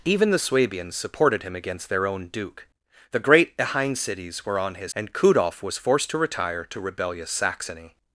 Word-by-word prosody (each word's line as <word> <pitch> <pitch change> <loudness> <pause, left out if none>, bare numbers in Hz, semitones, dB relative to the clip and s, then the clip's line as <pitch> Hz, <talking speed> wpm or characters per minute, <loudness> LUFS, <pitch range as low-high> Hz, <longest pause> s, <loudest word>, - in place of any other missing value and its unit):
Even 205 +4 +4
the 185 - +4
Swabians 100 - 0
supported - - +1
him 95 -1 -9
against 90 -1 -8
their 95 +1 +1
own 95 -2 -6
duke, 85 - -10 0.4
the - - 0
great 155 +4 +7
Ehine 135 -1 0
cities 90 -8 -5
were 100 - -2
on 95 -1 -3
his - - -8
and 105 0 -6
Kudolf 190 - +4
was - - -4
forced - - +1
to 155 - -2
retire 85 - -2
to - - -11
rebellious 85 -2 -6
Saxony. 80 0 -3
95 Hz, 185 wpm, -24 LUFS, 85-135 Hz, 0.4 s, great